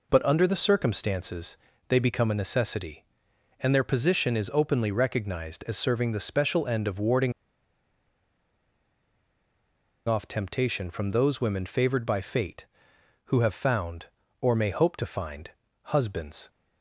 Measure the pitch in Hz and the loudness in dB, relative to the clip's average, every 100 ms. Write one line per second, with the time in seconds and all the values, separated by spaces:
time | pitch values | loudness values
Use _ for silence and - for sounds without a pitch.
0 | _ 131 - 156 185 190 - 202 127 98 | _ 4 4 4 4 2 2 2 2 0
1 | 107 95 - 87 85 - _ _ _ 127 | -2 -2 -2 -4 -6 -8 _ _ _ 2
2 | 120 - 113 107 95 127 113 107 82 73 | 2 2 0 2 0 0 0 -2 -6 -14
3 | _ _ _ _ _ _ 131 135 131 127 | _ _ _ _ _ _ 2 2 2 0
4 | 143 180 131 113 98 147 151 131 110 101 | 2 2 0 0 0 0 2 2 2 2
5 | 127 123 101 87 82 - - 107 - 117 | 0 0 -4 -6 -6 -8 -4 -2 0 0
6 | 120 107 - - 143 170 127 113 104 95 | 0 0 0 0 0 0 0 -2 -2 -2
7 | 107 127 127 - _ _ _ _ _ _ | 0 2 0 -4 _ _ _ _ _ _
8 | _ _ _ _ _ _ _ _ _ _ | _ _ _ _ _ _ _ _ _ _
9 | _ _ _ _ _ _ _ _ _ _ | _ _ _ _ _ _ _ _ _ _
10 | - 110 - 107 98 - 127 - 90 - | -2 -2 -2 -6 -4 -2 -2 -2 -6 -4
11 | 101 110 139 135 113 98 92 - 127 131 | 0 2 2 2 -2 -2 -2 0 2 0
12 | 117 101 - 131 90 - - _ _ _ | 0 -2 -2 -4 -4 -8 -20 _ _ _
13 | _ _ - 123 113 - 139 117 87 85 | _ _ -2 2 2 0 -2 0 -4 -10
14 | - _ _ _ 127 113 107 - 170 - | -14 _ _ _ 0 2 0 2 0 0
15 | - - 80 73 87 _ _ _ - 151 | -6 -6 -8 -10 -14 _ _ _ -2 0
16 | 117 90 73 - - _ _ _ | 0 -4 -6 -8 -10 _ _ _